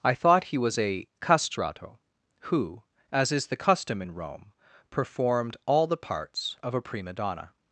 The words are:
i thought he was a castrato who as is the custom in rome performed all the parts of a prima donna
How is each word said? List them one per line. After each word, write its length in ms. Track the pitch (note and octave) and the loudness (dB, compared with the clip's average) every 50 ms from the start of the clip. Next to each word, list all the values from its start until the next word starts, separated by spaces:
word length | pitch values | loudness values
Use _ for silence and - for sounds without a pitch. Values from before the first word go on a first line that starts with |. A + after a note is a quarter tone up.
| - | 4
i 120 | C3 B2 | 2 2
thought 300 | - - E3+ F3 F#3 F3 | 6 6 6 6 6 6
he 120 | - - | 0 -2
was 220 | C3+ A#2+ A#2 A2+ A#2+ | 0 0 0 0 0
a 280 | G#2+ G2+ G2 F2+ - _ _ _ | 0 0 -2 -4 -6 _ _ _
castrato 760 | - - E3+ D3+ - - - - F#2 D2+ - - - - - _ _ _ _ _ _ _ _ _ - - | 4 4 4 4 4 -4 -4 -4 -4 -4 -4 -8 -16 -18 -18 _ _ _ _ _ _ _ _ _ -4 -2
who 320 | F3 D3+ G#2 D#2+ F2 A2 _ _ _ _ _ _ | 0 0 0 -2 -6 -14 _ _ _ _ _ _
as 200 | - C3+ C3+ - | 0 0 0 2
is 160 | D3 C#3+ - | 0 -2 -2
the 80 | - B2+ | -4 -8
custom 460 | - - G3 F#3+ - - - A#2 G2 | 0 2 2 2 2 0 -6 -6 -6
in 140 | F#2 F2+ E2 | -6 -8 -8
rome 400 | F2 E2 D2 C#2 - - G2+ _ _ _ _ - - _ _ | -8 -8 -8 -10 -12 -16 -20 _ _ _ _ -20 -20 _ _
performed 640 | - - C3 - - - B2+ B2 B2 A#2+ A#2 A#2 - - _ | -4 -4 -4 -4 -2 -2 0 2 2 0 0 -4 -8 -8 _
all 220 | - C#3 D#3 D#3+ E3 | 2 2 2 4 2
the 100 | E3+ - | 0 -4
parts 580 | - - F2 D#2 D2+ - _ - - - - _ | -2 -6 -6 -6 -6 -6 _ -8 -8 -8 -10 _
of 140 | - B2 B2 | -6 -4 -4
a 60 | B2+ | -4
prima 320 | A#2+ - - G#2 F#2 F2+ F#2 | -4 -4 -8 -6 -6 -8 -6
donna 360 | - G#2+ G2 F2+ D#2+ D#2+ E2+ _ _ _ _ | -4 -4 -4 -4 -6 -10 -16 _ _ _ _